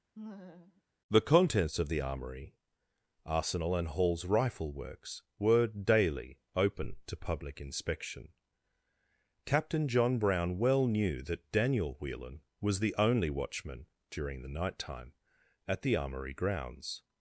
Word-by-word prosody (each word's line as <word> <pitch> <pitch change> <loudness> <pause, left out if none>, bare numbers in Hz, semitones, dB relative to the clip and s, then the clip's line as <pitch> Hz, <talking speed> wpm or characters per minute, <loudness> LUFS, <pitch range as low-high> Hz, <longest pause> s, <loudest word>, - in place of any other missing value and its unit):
The 110 +1 +8
contents 145 - +5
of 85 -3 -1
the 80 -2 0
Armory, 65 -1 -7 0.7
Arsenal 80 +2 0
and 85 -2 -1
Hall's 85 +1 +1
Rifle 105 - +1
Works 70 - -10 0.2
were 115 +3 +5
daily 105 -6 +2 0.2
open 95 +1 0
to - - -6
public 70 0 -6
inspection. 70 -1 -6 1.1
Captain 155 +1 +1
John 125 -1 +3
Brown 90 -4 +1
well 130 +3 +4
knew 100 - 0
that 85 +4 -7
Daniel 110 - +1
Whelan 60 +2 -8 0.2
was 100 -2 +1
the 110 -1 0
only 110 -5 +4
watchman, 70 -1 -6 0.2
during 70 -3 -6
the 70 +5 -8
night 95 +1 -3
time, 60 0 -9 0.6
at - - -2
the - - +3
Armory 65 -1 -4
grounds. 75 -8 -4
90 Hz, 125 wpm, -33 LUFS, 70-110 Hz, 1.1 s, The